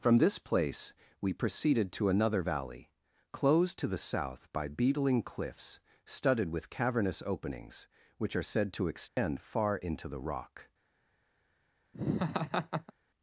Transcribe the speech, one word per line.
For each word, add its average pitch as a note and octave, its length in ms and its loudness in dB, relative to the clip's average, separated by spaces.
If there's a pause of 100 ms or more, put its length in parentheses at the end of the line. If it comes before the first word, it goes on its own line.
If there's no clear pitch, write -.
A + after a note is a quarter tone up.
From A#2 160 8
this D#3+ 220 4
place - 540 0 (280)
we G2 100 2
proceeded A2+ 600 0
to G2+ 180 0
another G#2 320 4
valley, C#2 540 -4 (400)
closed E3 460 2
to A#2+ 100 -2
the F#2 100 0
south C#2 540 -4
by D2+ 160 -2
beetling B2+ 540 2
cliffs - 580 -8 (260)
studded A#2 440 0
with D#2+ 200 -4
cavernous A#2 560 0
openings C2 640 -6 (280)
which - 200 -2
are F2 60 0
said G#2 320 0
to F#2 120 0
extend D#2 540 -2
far G#2 360 0
into D#2+ 300 -4
the C#2 140 -6
rock. C#2 480 -8 (2500)